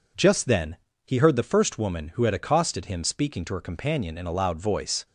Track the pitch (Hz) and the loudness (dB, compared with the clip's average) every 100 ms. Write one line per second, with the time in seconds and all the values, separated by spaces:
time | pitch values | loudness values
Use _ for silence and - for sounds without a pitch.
0 | _ - 180 202 - 101 78 87 _ _ | _ 4 4 4 2 0 0 -10 _ _
1 | _ 127 160 123 - 202 214 - 104 85 | _ 4 4 4 2 2 2 0 -2 -2
2 | 78 - 117 98 - 156 170 98 - 87 | -6 0 0 0 2 2 2 -4 -6 -4
3 | 82 - 147 98 82 92 - 85 139 156 | -4 -2 -4 -4 -6 -6 -6 -6 -2 -2
4 | 87 82 90 87 92 82 104 87 67 - | -4 -6 -4 0 0 0 0 -2 -2 -6
5 | - | -6